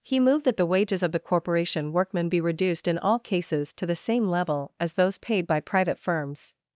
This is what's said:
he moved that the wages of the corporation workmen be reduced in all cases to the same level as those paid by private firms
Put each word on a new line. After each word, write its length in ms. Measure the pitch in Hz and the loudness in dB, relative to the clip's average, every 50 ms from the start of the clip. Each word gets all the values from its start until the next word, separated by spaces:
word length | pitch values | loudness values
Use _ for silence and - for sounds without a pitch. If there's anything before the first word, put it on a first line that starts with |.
| _ | _
he 160 | - 262 262 | 0 0 4
moved 260 | 254 254 277 311 - | 4 4 4 4 2
that 120 | 262 202 | 0 2
the 80 | - 180 | 2 2
wages 380 | 165 185 190 214 - 202 180 185 | 2 4 2 2 0 0 0 0
of 80 | 165 | -2
the 80 | 170 170 | -2 -4
corporation 720 | _ - 180 170 - 185 170 170 170 - - 165 147 151 156 | _ 0 0 0 2 0 0 0 0 0 -2 -2 -4 0 0
workmen 340 | 175 185 _ - 175 175 | 0 0 _ -2 -2 0
be 140 | 170 175 175 | 0 0 0
reduced 460 | 160 170 165 160 185 185 170 - - | 0 0 0 0 0 0 0 0 0
in 100 | 175 170 | -2 -2
all 220 | 160 - 196 226 240 | 0 0 0 0 0
cases 520 | _ - 202 175 170 - 160 147 147 - - | _ -2 -2 -2 0 0 -2 -2 -2 -4 -6
to 120 | - 185 | -6 -4
the 100 | 170 170 | -4 -4
same 320 | - - - 226 240 220 | -2 -2 -2 0 0 0
level 460 | 190 175 175 180 170 147 143 139 - _ _ | 0 0 0 0 -2 -2 -4 -4 -8 _ _
as 140 | 170 165 - | -6 -2 2
those 260 | - 185 190 196 - | 2 2 2 2 -4
paid 260 | - - 226 190 170 | -4 -2 -2 -2 0
by 140 | - 160 151 | 0 -2 -2
private 400 | - - - 190 190 175 - - | -2 0 0 0 2 0 -2 -4
firms 540 | - - 170 160 147 139 143 - - - _ _ _ _ _ | -2 -2 -2 -2 -2 -6 -8 -10 -14 -16 _ _ _ _ _